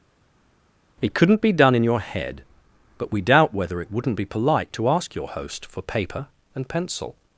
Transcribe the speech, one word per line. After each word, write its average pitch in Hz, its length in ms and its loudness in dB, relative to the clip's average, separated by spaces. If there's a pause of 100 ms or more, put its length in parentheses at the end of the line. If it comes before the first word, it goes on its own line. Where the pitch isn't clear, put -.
(1000)
It - 120 -2
couldn't 208 280 4
be 220 120 2
done 135 220 6
in 117 80 4
your 117 180 2
head, 65 420 -8 (540)
but - 140 -6
we 107 100 -2
doubt 139 320 4
whether 90 280 -4
it 82 100 -10
wouldn't 113 260 -2
be 101 80 -4
polite 117 480 -2
to 113 160 -2
ask 165 260 -2
your 67 140 -8
host - 360 -10
for - 160 -12
paper - 460 -6 (280)
and 131 120 -6
pencil. - 480 -8 (240)